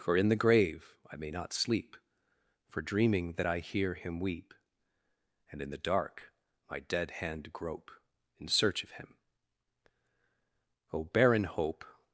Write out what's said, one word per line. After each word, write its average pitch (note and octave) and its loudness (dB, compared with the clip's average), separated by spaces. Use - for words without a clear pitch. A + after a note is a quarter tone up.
For F2 2
in G2 6
the A2+ 6
grave G#2+ 4
I - -10
may D2+ -6
not E2 -6
sleep - -2
For - -6
dreaming G2 2
that F2 -2
I F2 0
hear F#2+ -2
him F2 -8
weep. F2+ -6
And C#2+ -10
in C#2 -8
the D2 -10
dark, - -2
my C#2+ -8
dead F2 -4
hand D#2 -8
grope - -8
In - -12
search - 0
of - -16
him. - -18
O D#2+ -4
barren A#2 4
hope D#2+ -2